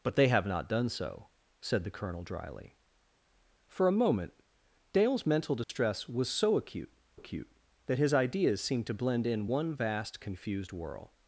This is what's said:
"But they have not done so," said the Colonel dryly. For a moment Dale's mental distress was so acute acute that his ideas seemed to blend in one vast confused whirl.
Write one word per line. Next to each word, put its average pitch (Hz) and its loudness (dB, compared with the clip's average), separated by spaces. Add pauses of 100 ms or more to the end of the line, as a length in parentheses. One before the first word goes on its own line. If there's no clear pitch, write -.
"But 107 -2
they 135 8
have 113 4
not 90 -2
done 117 2
so," 67 -8 (320)
said 101 0
the 95 -6
Colonel 87 -6
dryly. 80 -10 (880)
For - 2
a 180 6
moment 190 2 (600)
Dale's 226 4
mental 151 2
distress 113 -2
was 123 -2
so 214 2
acute - -6 (220)
acute - -10 (360)
that 127 0
his 143 2
ideas 131 2
seemed 120 -2
to 117 -4
blend 117 0
in 107 0
one 151 0
vast 110 -4
confused 98 -6
whirl. 80 -10 (120)